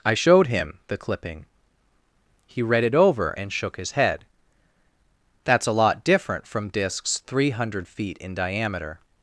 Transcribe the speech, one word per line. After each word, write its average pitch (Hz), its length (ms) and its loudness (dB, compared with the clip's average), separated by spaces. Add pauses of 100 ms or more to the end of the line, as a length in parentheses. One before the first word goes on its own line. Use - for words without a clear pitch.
I 110 120 2
showed 180 320 6
him 92 400 -4
the 101 100 -6
clipping. - 480 -8 (1000)
He - 160 -4
read 117 200 2
it 117 120 0
over 147 400 4
and 101 160 -8
shook - 240 -6
his 92 160 -10
head. 107 340 0 (1160)
"That's 123 240 2
a 113 80 0
lot 110 300 2
different - 420 0
from 104 220 -8
disks - 580 -4
three 139 240 0
hundred 107 380 -6
feet 101 300 -6
in 92 140 -10
diameter." 92 680 -4 (220)